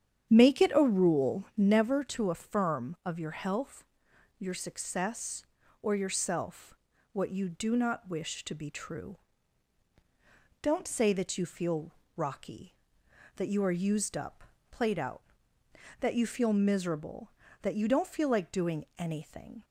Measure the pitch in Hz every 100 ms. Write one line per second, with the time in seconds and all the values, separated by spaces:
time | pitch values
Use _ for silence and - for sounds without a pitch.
0 | _ _ _ 226 262 277 370 - 277 190
1 | 180 151 131 147 - - 196 214 220 277
2 | 269 - 202 160 - 208 180 139 123 180
3 | 185 170 156 - 190 202 277 - _ _
4 | _ _ _ _ 185 180 175 - - 185
5 | 190 233 - - _ _ _ _ 214 208
6 | 190 - - 165 117 - - - _ _
7 | _ 202 185 190 190 165 220 247 233 -
8 | 185 160 - - - 151 147 - - 165
9 | - 185 _ _ _ _ _ _ _ _
10 | _ _ _ - _ _ 285 330 311 -
11 | 214 196 180 - 175 - 170 160 156 _
12 | _ - 147 - - 110 185 _ _ _
13 | _ - - - 190 202 196 175 196 208
14 | 196 156 - - - _ _ - 226 175
15 | 127 - _ _ _ _ _ - - -
16 | 247 240 226 - 226 208 202 196 175 156
17 | 156 - 220 _ - - 202 208 214 269
18 | 370 - 294 226 165 190 170 165 - -
19 | 170 151 - - - 226 _